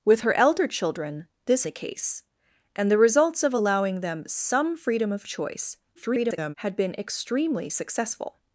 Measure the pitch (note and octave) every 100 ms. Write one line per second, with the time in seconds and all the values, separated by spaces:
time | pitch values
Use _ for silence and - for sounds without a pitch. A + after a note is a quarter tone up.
0 | G#3+ A3 A#3 - C4+ E4 D#4+ - E3+ D3+
1 | D3+ D3+ E3 _ - B3+ D#3+ - - -
2 | - - _ _ _ _ _ - G3+ G#3
3 | A3+ C4+ E4 E4 D4 B3 G#3 G3 G3 F#3
4 | F3 D#3+ - - - B3+ D#4+ E4 - A3+
5 | A3 G3+ - - D3+ - - - _ -
6 | - B3 A#3 F3+ D3+ D3 G#3 G3 F#3+ -
7 | G#3 - - B3+ D#4+ G3+ D3+ - - -
8 | A3+ - - _ _